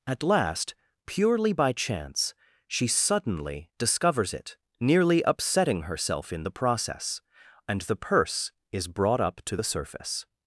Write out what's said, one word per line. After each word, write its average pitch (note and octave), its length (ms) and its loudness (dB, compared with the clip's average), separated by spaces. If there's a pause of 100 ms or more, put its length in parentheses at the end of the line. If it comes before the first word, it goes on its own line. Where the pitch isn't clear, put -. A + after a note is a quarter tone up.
At C3 160 -4
last, D3 500 2 (320)
purely A3 480 2
by C#3 200 4
chance, D2+ 600 -4 (340)
she - 200 0
suddenly D#2+ 880 0
discovers B2 560 0
it, - 240 -12 (220)
nearly E3+ 440 4
upsetting A#2+ 600 0
herself D#2 500 -4
in D#2+ 100 -6
the D#2+ 80 -4
process, - 720 -4 (460)
and G2 140 -2
the G#2 140 -2
purse - 560 0 (200)
is F#2 160 -4
brought G2+ 320 2
up F2+ 240 -2
to - 120 -4
the G#2 100 -4
surface. - 600 -6 (200)